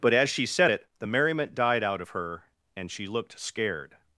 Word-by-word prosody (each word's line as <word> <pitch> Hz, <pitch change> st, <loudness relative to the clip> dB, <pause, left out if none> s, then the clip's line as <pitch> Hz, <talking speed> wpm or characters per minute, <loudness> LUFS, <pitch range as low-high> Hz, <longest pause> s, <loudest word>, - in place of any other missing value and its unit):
But 120 Hz, 0 st, +6 dB
as 135 Hz, +3 st, +5 dB
she 125 Hz, -, 0 dB
said 180 Hz, +5 st, +5 dB
it, -, -, 0 dB
the 110 Hz, -, -6 dB
merriment 150 Hz, +6 st, +1 dB
died 120 Hz, -1 st, +3 dB
out 100 Hz, -3 st, -1 dB
of 90 Hz, -, -11 dB
her, 85 Hz, -1 st, -8 dB, 0.3 s
and 90 Hz, -2 st, -9 dB
she 105 Hz, -, -8 dB
looked 115 Hz, +4 st, -6 dB
scared. -, -, -4 dB
120 Hz, 215 wpm, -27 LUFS, 100-135 Hz, 0.3 s, But